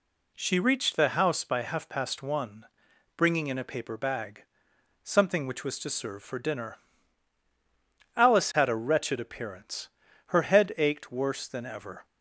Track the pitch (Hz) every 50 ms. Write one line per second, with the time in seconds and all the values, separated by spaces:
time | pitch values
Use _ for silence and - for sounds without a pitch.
0 | _ _ _ _ _ _ _ - - - 185 180 190 247 269 262 - - - -
1 | 151 127 117 151 190 180 156 - - _ 131 123 113 113 147 156 - _ - 143
2 | 127 - - - 135 135 147 147 131 107 104 110 113 _ _ _ _ _ _ _
3 | _ _ _ - 165 170 170 165 151 143 131 127 123 - - 127 - - 113 110
4 | - 135 135 120 107 104 107 - _ _ _ _ _ _ _ _ _ _ _ _
5 | _ - - 202 202 180 - 165 139 131 123 - - 139 - - - 147 - -
6 | - 113 98 101 - - - 123 123 151 151 127 117 110 - _ _ _ _ _
7 | _ _ _ _ _ _ _ _ _ _ _ _ _ _ _ _ _ _ _ _
8 | _ _ _ - 233 254 233 196 - - - 151 139 127 117 113 113 131 156 151
9 | - - 143 117 117 _ - - 120 104 95 90 - _ - - - - _ _
10 | _ _ _ _ _ _ - 175 139 - 185 208 208 175 - - 151 147 147 -
11 | - - 123 127 135 135 135 - - - - 123 120 127 110 107 - 101 92 -
12 | - _ _ _